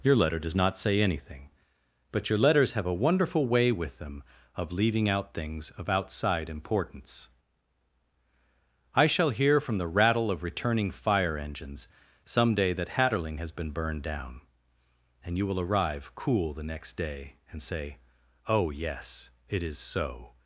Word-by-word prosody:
Your 140 Hz, +1 st, +7 dB
letter 80 Hz, -8 st, +3 dB
does 80 Hz, +2 st, -5 dB
not 95 Hz, 0 st, +3 dB
say 100 Hz, -2 st, +3 dB
anything: 70 Hz, -8 st, -2 dB, 0.6 s
but -, -, -2 dB
your 105 Hz, -1 st, +2 dB
letters 145 Hz, +1 st, +6 dB
have 105 Hz, -6 st, -3 dB
a 90 Hz, -1 st, -1 dB
wonderful 160 Hz, -, +3 dB
way 120 Hz, 0 st, +4 dB
with 85 Hz, -, -5 dB
them 70 Hz, -1 st, -11 dB, 0.3 s
of -, -, -5 dB
leaving 110 Hz, +3 st, +2 dB
out 100 Hz, -1 st, -1 dB
things 80 Hz, 0 st, -7 dB
of -, -, -8 dB
outside 80 Hz, -1 st, 0 dB
importance. 75 Hz, -1 st, -5 dB, 1.7 s
I 145 Hz, -, +8 dB
shall 160 Hz, +1 st, +4 dB
hear 140 Hz, +4 st, +4 dB
from 120 Hz, -7 st, -3 dB
the 90 Hz, -2 st, -2 dB
rattle 110 Hz, +4 st, +4 dB
of 90 Hz, -5 st, -4 dB
returning 105 Hz, +4 st, -1 dB
fire 95 Hz, -6 st, +1 dB
engines 75 Hz, 0 st, -9 dB, 0.4 s
some 120 Hz, -2 st, +3 dB
day 95 Hz, -3 st, +3 dB
that 90 Hz, +5 st, -6 dB
Hatterling 85 Hz, -12 st, +2 dB
has 85 Hz, 0 st, -7 dB
been 80 Hz, -1 st, -7 dB
burned 80 Hz, 0 st, -4 dB
down: 70 Hz, -5 st, -8 dB, 0.8 s
and 85 Hz, +1 st, -5 dB
you 100 Hz, -, +1 dB
will 100 Hz, -1 st, -2 dB
arrive 90 Hz, -6 st, -1 dB
cool 80 Hz, -, 0 dB
the 75 Hz, +1 st, -10 dB
next 80 Hz, +3 st, -7 dB
day 70 Hz, -4 st, -7 dB, 0.2 s
and 80 Hz, -, -10 dB
say, 75 Hz, -4 st, -5 dB, 0.5 s
"Oh 105 Hz, -8 st, +2 dB
yes, 80 Hz, +2 st, -6 dB, 0.2 s
it 100 Hz, -, -2 dB
is 80 Hz, -3 st, -4 dB
so!" -, -, -3 dB
90 Hz, 160 wpm, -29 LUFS, 80-110 Hz, 1.7 s, I